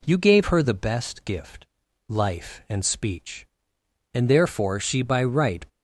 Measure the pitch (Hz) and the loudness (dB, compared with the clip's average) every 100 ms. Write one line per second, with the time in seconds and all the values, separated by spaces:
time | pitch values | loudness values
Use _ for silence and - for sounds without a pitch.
0 | - 180 202 208 185 170 135 101 110 117 | 0 2 6 6 6 2 2 -2 -4 -4
1 | - - - 90 - - - _ _ _ | -6 -10 -8 -8 -8 -20 -20 _ _ _
2 | - 107 101 87 - - _ 101 - - | -6 -2 -2 -2 -12 -20 _ -4 -4 -4
3 | 110 87 - - - _ _ _ _ _ | -6 -6 -12 -18 -20 _ _ _ _ _
4 | _ 123 120 143 170 - 98 101 - 131 | _ -2 4 4 4 0 -2 -2 -2 -4
5 | 123 127 127 135 135 85 - _ | 0 0 0 0 0 -2 -12 _